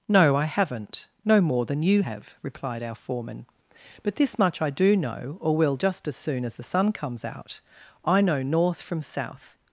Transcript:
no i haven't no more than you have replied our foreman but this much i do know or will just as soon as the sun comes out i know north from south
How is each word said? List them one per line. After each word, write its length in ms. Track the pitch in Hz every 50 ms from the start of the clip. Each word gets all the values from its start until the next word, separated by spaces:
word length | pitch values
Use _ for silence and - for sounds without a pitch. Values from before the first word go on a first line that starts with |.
| _
no 280 | - 208 196 170 143 139
i 100 | 139 151
haven't 640 | 156 - 208 190 - 127 110 107 - - - - _ _ _ _
no 180 | 214 220 208
more 260 | 180 156 131 123 120
than 160 | 113 139 147 156
you 180 | 185 202 202
have 380 | 185 127 110 107 - - - _
replied 440 | - 139 - - - 131 120 117 117
our 100 | 117 113
foreman 520 | - - - 127 123 120 120 117 120 120 _ _ _ _ _ _ _ - - - - _
but 100 | 208 -
this 240 | - - - - -
much 240 | 196 180 - -
i 80 | 160 143
do 260 | 139 - 185 196 208
know 420 | 196 151 120 107 - - 131 156 202
or 160 | 160 160 156
will 200 | 156 160 147 139
just 300 | 131 - 196 185 - -
as 80 | 156 131
soon 300 | - - 160 135 127 123
as 100 | 117 -
the 80 | -
sun 300 | 120 - - 185 196 214
comes 320 | 208 - - 127 120 113 -
out 360 | 113 110 127 - - - - _ _ - - - - _ _ -
i 160 | 160 180 202
know 240 | 202 190 156 135 131
north 360 | 135 156 165 175 180 170 -
from 220 | - - 175 160
south 540 | 147 - - 143 123 - - - - - _ _ _ _